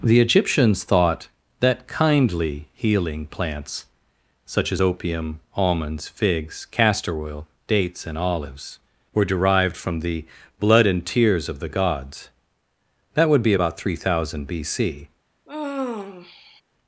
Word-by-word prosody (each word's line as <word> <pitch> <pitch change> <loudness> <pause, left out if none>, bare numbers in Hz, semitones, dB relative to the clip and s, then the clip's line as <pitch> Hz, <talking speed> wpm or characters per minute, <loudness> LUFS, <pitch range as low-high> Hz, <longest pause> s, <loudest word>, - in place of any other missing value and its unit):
The 115 0 +6
Egyptians 120 -2 +4
thought 90 -4 +2 0.3
that 125 0 +2
"kindly, 85 - +1
healing 85 -8 -1
plants," 75 -3 -6 0.6
such - - -1
as 95 0 -1
opium, 85 -4 -2 0.2
almonds, 80 -5 -1
figs, 85 -7 -2
castor 85 -3 +2
oil, 75 0 -9 0.2
dates, 95 -5 -1
and 80 - -8
olives, 80 -5 -5 0.4
were 105 -1 +4
derived 95 -1 +2
from 85 -3 -5
the 80 -1 -4 0.3
"blood 110 +2 +7
and 90 -4 +1
tears 95 -2 +2
of - - -7
the - - -6
gods"; 75 -8 -3 0.9
that 165 +2 +5
would 145 -4 +5
be 110 -3 +4
about 85 -4 +1
three 95 -4 -3
thousand 80 -5 -2
B 80 -4 -5
C. 75 - -3
90 Hz, 125 wpm, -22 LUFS, 80-105 Hz, 0.9 s, blood